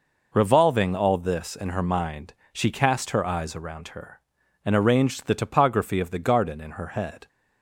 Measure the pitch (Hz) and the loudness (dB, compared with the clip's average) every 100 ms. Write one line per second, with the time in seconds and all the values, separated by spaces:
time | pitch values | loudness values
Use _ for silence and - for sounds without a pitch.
0 | _ _ _ 104 101 139 165 120 92 90 | _ _ _ 2 6 6 6 2 0 2
1 | 98 95 90 87 - - 95 92 90 87 | 2 2 0 -4 -6 -10 -6 -4 -2 -2
2 | 82 76 80 _ _ - 113 - 131 127 | -2 -8 -16 _ _ -4 -4 2 0 0
3 | - 110 87 87 80 80 80 80 78 - | -2 -2 -2 -4 -6 -8 -12 -12 -14 -16
4 | - - _ _ _ _ 104 104 107 123 | -18 -20 _ _ _ _ 0 4 4 4
5 | 131 - - 107 110 156 143 110 - 95 | 2 -2 -4 -2 0 2 2 2 0 -4
6 | 87 90 87 120 87 76 78 - 82 - | -2 -4 0 2 0 -6 -12 -12 -8 -8
7 | 87 - - _ _ _ | -8 -12 -20 _ _ _